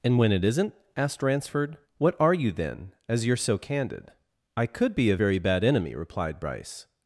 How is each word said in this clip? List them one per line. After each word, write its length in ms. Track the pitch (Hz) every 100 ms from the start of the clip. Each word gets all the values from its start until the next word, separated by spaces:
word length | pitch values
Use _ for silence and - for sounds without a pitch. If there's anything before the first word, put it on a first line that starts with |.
"And 160 | 123 123
when 140 | 110
it 120 | 98
isn't?" 300 | 98 131 208 - _ -
asked 260 | 143 -
Ransford. 560 | 135 139 - 147 147 156 _ _
"What 180 | 156 -
are 140 | 156
you 180 | 180 120
then? 420 | 82 78 60 92 _ -
as 180 | 117 113
you're 100 | 123
so 220 | - 101
candid." 540 | - 143 123 - - _ _ _ _ -
"I 100 | 117
could 280 | - 247 202
be 140 | 117
a 80 |
very 240 | 92 101 95
bad 240 | 92 92
enemy," 320 | 110 139 80
replied 460 | 60 82 - 82 76
Bryce. 460 | 76 58 - - - _